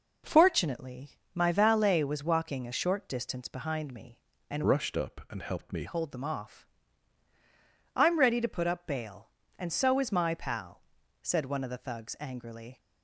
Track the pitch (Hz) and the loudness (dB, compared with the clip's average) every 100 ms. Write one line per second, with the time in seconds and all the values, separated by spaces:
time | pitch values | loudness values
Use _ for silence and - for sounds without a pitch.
0 | _ _ - 302 370 - 160 127 131 127 | _ _ 6 8 8 6 -2 -4 -10 -12
1 | 143 _ _ 175 175 175 214 220 208 175 | -14 _ _ 0 2 4 4 4 4 4
2 | 143 147 147 165 160 135 120 - 175 196 | 2 -2 0 0 0 -6 -6 -2 -2 -2
3 | - 123 - 127 - - 131 156 151 120 | -4 -6 -6 -8 -8 -8 -4 -4 -6 -10
4 | 95 - _ _ _ 151 104 139 - 80 | -16 -20 _ _ _ 0 2 2 0 -2
5 | 69 - - 98 - 90 - 85 73 170 | -4 -8 -10 -10 -4 -6 -4 -6 -4 -4
6 | 160 127 143 131 107 - _ _ _ _ | -4 -6 -6 -6 -8 -18 _ _ _ _
7 | _ _ _ _ _ _ _ _ _ - | _ _ _ _ _ _ _ _ _ 2
8 | 320 339 254 233 226 - 170 175 - 135 | 4 6 4 4 0 0 -2 -2 -4 -4
9 | 110 98 - _ _ - 170 - 262 262 | -4 -14 -20 _ _ -8 -4 0 2 2
10 | 269 185 170 165 - 113 90 - _ _ | 2 0 0 -2 -4 -4 -6 -18 _ _
11 | _ _ - 170 131 135 131 123 - 117 | _ _ -2 -2 0 -4 -2 -6 -6 -8
12 | 110 - 139 127 117 113 117 127 _ _ | -10 -10 -8 -8 -8 -12 -14 -18 _ _